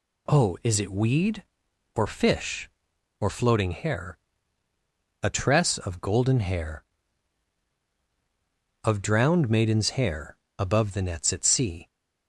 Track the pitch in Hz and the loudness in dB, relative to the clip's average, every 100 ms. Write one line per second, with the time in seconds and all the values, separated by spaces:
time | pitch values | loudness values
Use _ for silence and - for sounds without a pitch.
0 | _ _ - 147 107 87 120 107 101 95 | _ _ 2 2 2 0 -2 -2 -2 -2
1 | 110 143 202 214 - _ _ _ _ - | 0 0 -2 -4 -14 _ _ _ _ -4
2 | 107 - 233 - - - - _ _ _ | -4 0 0 0 -4 -10 -12 _ _ _
3 | _ _ 101 - 120 113 92 87 160 101 | _ _ -4 0 2 2 0 -4 -6 -6
4 | 90 - _ _ _ _ _ _ _ _ | -8 -16 _ _ _ _ _ _ _ _
5 | _ _ 104 - - 151 180 - 101 90 | _ _ -4 0 2 2 2 -4 -6 -6
6 | - 110 127 131 92 90 80 76 _ _ | 0 2 4 2 0 -2 -4 -10 _ _
7 | _ _ _ _ _ _ _ _ _ _ | _ _ _ _ _ _ _ _ _ _
8 | _ _ _ _ _ _ _ _ - 104 | _ _ _ _ _ _ _ _ -2 0
9 | 98 107 135 175 123 110 113 110 104 - | 2 2 4 2 4 2 4 2 0 0
10 | 117 76 - - _ - 95 107 107 98 | -2 -2 -10 -20 _ -6 0 2 0 -2
11 | 90 85 - 87 - - 117 85 - _ | -4 -2 -4 0 0 0 -2 -6 -18 _
12 | _ _ | _ _